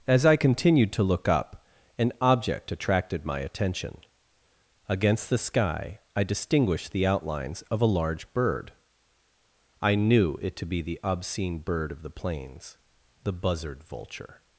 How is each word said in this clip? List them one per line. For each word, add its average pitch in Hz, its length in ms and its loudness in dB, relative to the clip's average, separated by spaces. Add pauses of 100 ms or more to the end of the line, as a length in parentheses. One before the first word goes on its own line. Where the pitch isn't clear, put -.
As 131 180 4
I 156 100 8
continued 139 600 4
to 107 100 2
look 92 240 2
up, - 380 0 (320)
an 117 140 0 (100)
object 123 500 0
attracted 87 540 -2
my 71 140 -4
attention. - 600 -4 (880)
Against 104 420 0
the 120 80 0
sky 92 640 -4 (160)
I 104 80 2
distinguished 101 680 0
the 92 140 0
outlines 78 580 -2
of 110 180 -4
a 117 40 4
large 80 460 -2
bird. 107 400 -2 (1080)
I 104 140 2
knew 104 460 4
it 92 160 -6
to 95 80 -8
be 85 160 -4
the 80 220 -6
obscene 90 560 -4
bird 80 320 -4
of 71 100 -12
the 76 80 -12
plains, 67 680 -10 (460)
the 101 80 -4
buzzard 80 520 -6
vulture. - 580 -16 (160)